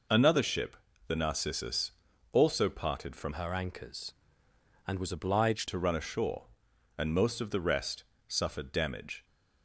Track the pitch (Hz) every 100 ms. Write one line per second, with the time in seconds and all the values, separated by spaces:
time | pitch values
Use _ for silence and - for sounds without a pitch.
0 | _ 113 143 165 - - 64 - _ _
1 | - 80 78 73 78 - 58 - - _
2 | _ _ _ 120 151 - 101 - 80 67
3 | 71 - 76 80 87 92 92 - 57 -
4 | - _ _ _ _ _ _ _ - 95
5 | 92 80 92 101 113 107 - 95 87 80
6 | - - 104 - - - _ _ _ -
7 | 78 82 113 - 107 101 85 71 - -
8 | _ _ _ - 85 - 69 90 76 55
9 | - - _ _ _ _